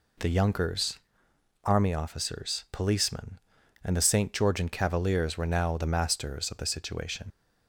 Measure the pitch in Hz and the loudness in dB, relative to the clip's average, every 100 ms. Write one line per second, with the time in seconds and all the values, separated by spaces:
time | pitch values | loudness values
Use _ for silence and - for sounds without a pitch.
0 | _ _ 87 87 101 101 85 92 - - | _ _ 2 4 4 2 -2 -2 -6 -6
1 | _ _ _ _ _ _ - 101 98 82 | _ _ _ _ _ _ 2 4 4 0
2 | 80 87 - - - - - - 95 104 | -4 -6 -6 -6 -8 -8 -8 -4 0 2
3 | - - - - _ _ _ _ - 87 | 0 -4 -10 -16 _ _ _ _ 0 2
4 | - 107 98 - 104 92 87 - 92 87 | 4 4 2 2 2 2 -2 0 0 2
5 | 92 92 80 80 82 87 85 82 80 85 | 2 2 0 -2 0 2 2 0 0 0
6 | 82 - 73 67 - - - - - 50 | 0 -2 -4 -8 -8 -6 -6 -6 -6 -8
7 | - - 95 _ _ _ | -6 -10 -12 _ _ _